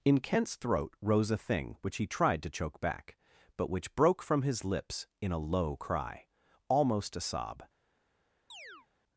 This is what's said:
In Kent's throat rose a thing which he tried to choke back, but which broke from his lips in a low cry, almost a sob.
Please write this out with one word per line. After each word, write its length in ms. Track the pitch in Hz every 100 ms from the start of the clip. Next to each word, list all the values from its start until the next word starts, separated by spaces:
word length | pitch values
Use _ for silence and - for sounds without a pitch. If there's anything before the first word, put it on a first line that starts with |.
In 160 | 143 139
Kent's 360 | - 226 233
throat 400 | - 123 87 73 _
rose 280 | 101 107 107
a 60 | 110
thing 400 | - 92 64 -
which 160 | 95 -
he 100 | 104
tried 340 | - 160 82
to 60 | 78
choke 300 | - 80 -
back, 380 | 87 - - - _ _ _ -
but 120 | 92
which 240 | 92 - -
broke 260 | 156 185
from 220 | - 147
his 200 | 135 120
lips 440 | 95 90 - - - _
in 140 | 98
a 120 | 82 78
low 300 | 90 80 71
cry, 520 | - 82 62 - _ _ _ _ _
almost 480 | 139 139 104 - 87
a 20 |
sob. 440 | - 69 57 - - _ _ _ _ _ _ _ _ - 539 349 _ _ _